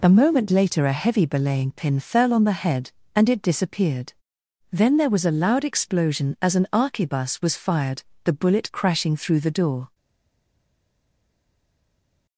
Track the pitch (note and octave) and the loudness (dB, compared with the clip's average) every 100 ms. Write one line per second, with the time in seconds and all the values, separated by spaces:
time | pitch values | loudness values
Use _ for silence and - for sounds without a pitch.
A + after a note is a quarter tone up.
0 | F3+ G3 D4+ D4 G#3 F#3 G3 - C#3 C#3 | 8 6 6 2 0 0 0 0 -2 0
1 | A3+ A3 D#3 C#3+ C#3 C3+ C3+ - D3 C#3 | -2 0 0 0 -2 -2 -4 -4 -4 -4
2 | - A#3 B3 A#3 G#3+ F#3 F3+ C3 C3 _ | 0 0 2 2 0 0 -2 -2 -6 _
3 | - - A3 A#3+ F#3 D#3 F#3 - F3+ B2+ | -4 0 2 2 0 -2 -4 -2 -2 -2
4 | C3 _ _ _ _ _ _ F3 A#3 D4 | -8 _ _ _ _ _ _ 0 2 4
5 | D4 G3+ E3+ D#3 F3+ B3+ D4 - - F3+ | 2 2 2 0 2 0 -2 -6 -2 0
6 | E3 D3 C#3 - F#3 F3+ F#3 A3 C4+ - | 0 0 -4 -2 0 0 0 0 -2 -4
7 | D3 C3+ C3 - E3+ - - E3 C3+ C3+ | -4 -4 -6 -4 -4 -4 -2 -2 -2 -6
8 | - - - D3 F#3 G#3 - - F#3+ E3 | -12 -6 -4 0 0 0 -2 -2 -2 0
9 | D#3+ D3+ - D#3 D#3 D#3 E3 B2+ B2+ _ | -2 -2 0 0 0 -2 -2 -4 -10 _
10 | _ _ _ _ _ _ _ _ _ _ | _ _ _ _ _ _ _ _ _ _
11 | _ _ _ _ _ _ _ _ _ _ | _ _ _ _ _ _ _ _ _ _
12 | _ _ _ | _ _ _